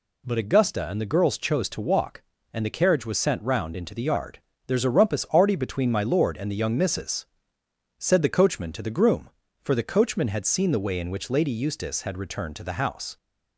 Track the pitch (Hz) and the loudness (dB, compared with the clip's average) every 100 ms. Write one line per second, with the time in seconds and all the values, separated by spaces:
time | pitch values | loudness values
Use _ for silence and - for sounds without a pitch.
0 | _ _ 123 117 104 185 196 - 80 101 | _ _ -4 -2 4 4 4 -2 -2 -4
1 | 107 156 165 - - 147 104 - 110 185 | 0 2 2 0 -2 -2 -2 -4 0 0
2 | - - _ _ _ 110 107 - 185 151 | -2 -10 _ _ _ -4 -4 2 2 2
3 | 113 107 156 113 110 123 82 87 85 104 | 0 -2 0 -2 0 -2 -2 -6 -8 -6
4 | 135 117 - - _ _ - 127 127 131 | -2 -2 -4 -16 _ _ -4 0 2 4
5 | 208 139 - 165 202 180 127 - 127 110 | 4 2 2 4 4 0 -4 -2 0 0
6 | 107 180 104 80 101 101 110 120 180 - | 2 2 2 0 -4 -2 0 0 0 -2
7 | - - - _ _ _ _ _ _ _ | -6 -10 -10 _ _ _ _ _ _ _
8 | - 185 147 - 190 - 82 82 107 123 | 2 4 4 4 2 2 -8 -6 -6 2
9 | 226 113 - _ _ _ - 123 - 202 | 2 2 -4 _ _ _ -2 0 2 2
10 | 233 - 123 104 - - 185 117 101 92 | 2 2 -2 -2 -2 0 2 2 0 -2
11 | 87 95 - 131 160 113 147 - 78 - | -2 -4 -2 0 0 -2 -4 -4 -6 -6
12 | 104 90 98 - 82 73 87 87 131 - | -6 -8 -8 -6 -6 -6 -8 -4 -4 -6
13 | - - _ _ _ | -14 -16 _ _ _